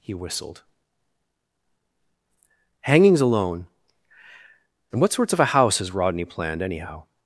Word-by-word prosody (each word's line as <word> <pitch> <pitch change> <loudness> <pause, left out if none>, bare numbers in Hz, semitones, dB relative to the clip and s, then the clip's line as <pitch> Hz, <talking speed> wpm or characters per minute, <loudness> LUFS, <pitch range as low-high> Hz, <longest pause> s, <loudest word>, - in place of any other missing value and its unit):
He 105 - -12
whistled. 90 -4 -10 2.2
"Hangings 170 +3 +5
alone! 95 -8 -1 1.2
And - - -5
what 195 +3 +2
sorts 245 -4 -1
of 195 - -2
a 155 - +6
house 130 -9 +3
has 95 -2 -8
Rodney 90 -2 -3
planned, 85 -2 -8
anyhow?" 80 -3 -9
95 Hz, 115 wpm, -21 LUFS, 85-140 Hz, 2.2 s, a